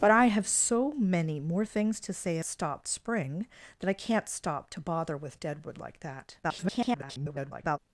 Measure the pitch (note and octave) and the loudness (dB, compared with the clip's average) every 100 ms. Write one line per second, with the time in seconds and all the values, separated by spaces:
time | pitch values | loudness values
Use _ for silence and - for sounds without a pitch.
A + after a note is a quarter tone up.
0 | G#3 A3 B3 G#3+ G3 - - A#3 C#4 D4+ | 8 8 8 4 2 2 4 2 2 2
1 | G3 F3+ D#3+ D3+ D3+ F3 G#3+ G#3+ G#3+ A3 | 2 4 2 -2 -2 0 0 0 0 -2
2 | - F#3 F#3 E3 - - D#3+ C#3 - - | -6 -6 -2 -2 -4 -4 -4 -4 -6 -6
3 | - A3+ C3+ D#3 A#3 - - - F3+ G3 | -2 -2 -2 -4 -6 -12 -20 -4 -2 -2
4 | - A3 - - F3+ D3 - - E3 E3 | 0 0 0 -6 -4 -4 -6 -10 -4 -2
5 | E3 C#3+ D3 - D#3+ C#3+ D3+ - - - | -2 -6 -8 -8 -8 -8 -10 -12 -14 -12
6 | D#3 C3 - - E3 - F3+ - A#3+ E3+ | -12 -12 -16 -4 -4 0 -2 0 0 0
7 | C#3 - D3 C#3+ C#3 B2 E3 D3 _ | -4 -6 -6 -4 -8 -4 -2 -2 _